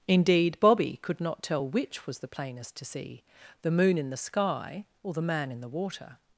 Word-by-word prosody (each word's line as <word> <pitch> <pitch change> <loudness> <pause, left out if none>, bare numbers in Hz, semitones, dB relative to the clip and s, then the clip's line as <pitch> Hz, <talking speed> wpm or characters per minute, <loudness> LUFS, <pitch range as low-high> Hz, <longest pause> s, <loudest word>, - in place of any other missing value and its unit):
Indeed, 175 -2 +5
Bobby 215 0 +6
could 175 -1 -5
not 165 -2 -4
tell 145 -4 -2
which 130 - -3
was 135 -2 -7
the 130 - -10
plainest 130 -3 -10
to 140 - -10
see, 65 - -11 0.4
the 165 - 0
moon 180 0 +5
in 135 -3 -4
the 130 - -7
sky 195 - -3 0.2
or 190 -3 -6
the 160 - -4
man 155 -5 -2
in 120 -1 -10
the 120 - -11
water. 180 +7 -7
165 Hz, 205 wpm, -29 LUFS, 135-180 Hz, 0.4 s, Bobby